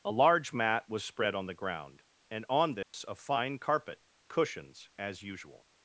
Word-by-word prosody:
A - - -1
large 145 +7 +6
mat 115 -2 +2
was 110 -2 -4
spread 100 -1 0
on 95 -1 -3
the 95 - -7
ground, 80 -7 -7 0.3
and 110 0 -6
on 150 +3 +4
this 100 -6 -8
a - - -8
fine 130 +4 -1
carpet, 150 +2 -1 0.3
cushions, 70 -1 -2
as 100 -1 -6
usual. 100 -2 -13
105 Hz, 175 wpm, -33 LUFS, 95-130 Hz, 0.3 s, large